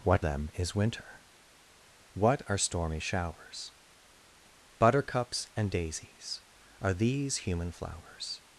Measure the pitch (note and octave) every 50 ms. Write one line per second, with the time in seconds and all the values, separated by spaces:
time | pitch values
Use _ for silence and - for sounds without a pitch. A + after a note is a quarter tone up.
0 | - F#2 F2+ G2+ - D#2 C#2+ C#2 D2+ D#2 - - F2+ - - G#2 G2+ A#2 - -
1 | - - - - - - - - - - - - - - - - - - - -
2 | - - - F#2 G2+ A#2 C#3 - - - G2+ F#2+ - - - F2+ E2+ D#2+ D#2+ D#2
3 | - - - F#2 F2 E2+ E2 - - - - - - - - - - - - -
4 | - - - - - - - - - - - - - - - - A2+ A2+ A#2 C#3+
5 | - - - B2+ A#2+ - - - - - - A2 G#2+ G2 - F2+ E2+ D#2+ D2+ -
6 | - - - - - - - - - - - - - - - - - G2 F#2 F2+
7 | A2+ A#2+ C3 C#3 C#3 C#3 - - - G2 F2+ F2 E2+ F2 E2+ - - D#2+ D#2+ E2
8 | - - - - - - - - - - -